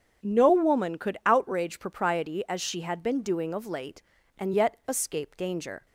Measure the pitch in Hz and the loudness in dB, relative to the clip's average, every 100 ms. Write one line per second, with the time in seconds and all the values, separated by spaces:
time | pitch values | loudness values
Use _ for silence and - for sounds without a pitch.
0 | _ _ 202 214 269 359 320 277 180 165 | _ _ 0 6 6 6 4 2 0 -4
1 | 208 - 202 247 - 185 175 - 190 - | -6 -2 4 4 4 -4 -4 -6 -12 -2
2 | 180 170 156 165 - 180 - 180 170 170 | 0 0 -2 -6 -4 -6 -6 -6 -6 -4
3 | 202 269 202 170 160 185 226 151 131 - | -2 -2 -2 -2 -2 -6 -6 -8 -8 -16
4 | _ _ _ _ 196 190 226 - - 262 | _ _ _ _ -2 2 2 0 -6 -4
5 | - 160 - - 185 175 151 92 _ | -4 -6 -8 -8 -6 -6 -8 -14 _